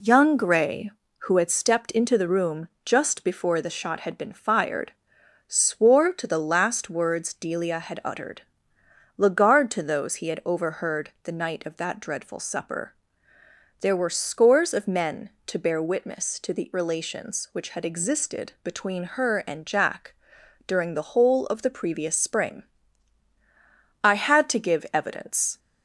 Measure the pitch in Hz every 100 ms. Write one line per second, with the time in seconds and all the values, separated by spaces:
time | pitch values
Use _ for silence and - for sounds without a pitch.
0 | 208 254 294 285 185 165 147 - 208 _
1 | _ _ - 185 170 - - 233 - 226
2 | 233 233 175 190 175 156 160 _ - 247
3 | 302 - - 180 180 165 165 - 175 165
4 | - - - - - 214 - - - _
5 | _ _ _ _ _ - - - 226 262
6 | 339 359 - 160 156 170 208 240 - 170
7 | 165 165 165 - 165 170 170 165 - 170
8 | - - - - _ _ _ _ _ _
9 | _ - 196 180 208 285 240 - 151 151
10 | - - 160 160 - 175 165 156 165 156
11 | 151 _ - 165 165 160 160 - 180 208
12 | - 139 - - - - - - - _
13 | _ _ _ _ _ _ _ _ 190 185
14 | 170 - - - 233 277 339 302 208 180
15 | 165 - - _ - 170 165 160 160 190
16 | - - - - - 180 - 185 170 165
17 | 160 - - - - - - 170 165 170
18 | 180 302 - - - _ 175 - 196 185
19 | 175 - 254 208 - 160 160 202 180 -
20 | - _ _ - - _ - 185 170 151
21 | - 240 247 262 - 220 262 - 170 160
22 | 156 - - 220 160 - _ _ _ _
23 | _ _ _ _ _ _ _ _ _ _
24 | 208 202 240 302 302 233 185 160 - 156
25 | - - - - - - _ _